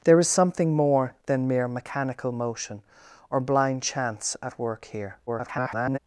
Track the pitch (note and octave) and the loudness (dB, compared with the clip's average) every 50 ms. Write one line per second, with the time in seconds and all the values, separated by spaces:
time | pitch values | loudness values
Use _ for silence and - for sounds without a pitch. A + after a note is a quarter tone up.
0 | _ E3 E3 E3+ F3 - - - F3+ F3+ - - F3 D#3+ D#3 D3+ D3 C#3+ C#3 C3+ | _ 8 8 8 6 4 4 4 4 2 2 0 0 2 2 2 4 4 4 2
1 | C3 B2+ - _ _ - C#3 C3 C3 C3 B2+ B2+ B2 B2 B2 B2 _ - - C#3+ | 2 0 -6 _ _ -2 -2 0 0 0 0 0 0 -2 -6 -8 _ -8 -6 -4
2 | C3+ C3 B2 - - B2+ A#2+ A#2+ A#2+ A#2+ A2+ - - - G#2+ G2+ _ _ _ _ | -4 -4 -6 -6 -6 -6 -4 -4 -6 -6 -6 -8 -10 -12 -12 -16 _ _ _ _
3 | - - - - _ _ - C3+ B2+ C3+ C#3 C#3 C3+ C3+ C3 C3 - - - C#3+ | -20 -20 -20 -20 _ _ -2 -2 0 2 2 2 2 2 -2 -4 -6 -6 -4 -4
4 | B2+ A#2 A2 G#2+ - - - - - B2+ - - A#2+ A#2 A2 A2 - - - G#2+ | -4 -4 -6 -6 -8 -8 -8 -8 -10 -12 -8 -6 -6 -6 -6 -8 -12 -12 -10 -10
5 | G2+ G2 - _ _ A#2+ A#2 A#2 B2+ - - B2+ B2+ - - A2 B2 C3 C3+ C3+ | -10 -10 -12 _ _ -6 -6 -6 -6 -6 -6 -6 -6 -4 -4 -4 -4 -4 -4 -4
6 | _ | _